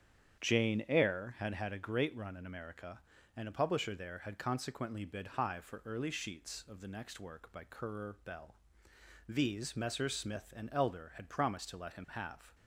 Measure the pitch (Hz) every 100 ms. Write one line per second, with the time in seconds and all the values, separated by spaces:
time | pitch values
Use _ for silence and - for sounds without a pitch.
0 | _ - - - - 117 113 107 110 156
1 | 107 90 110 123 104 104 104 98 98 113
2 | 147 120 98 92 92 90 82 - 90 98
3 | - - - - 110 - 151 165 - 95
4 | 87 90 107 101 123 127 - - 117 107
5 | 95 101 95 - 113 87 - - 110 113
6 | 151 151 - 80 - - - 98 98 101
7 | 110 - 95 80 - 85 85 - 113 107
8 | 104 101 - 85 78 - _ - - -
9 | - - - 117 127 104 120 110 117 -
10 | 135 - 104 104 - - 107 143 131 87
11 | 80 - 98 - 139 101 - 90 85 -
12 | 92 113 87 - - -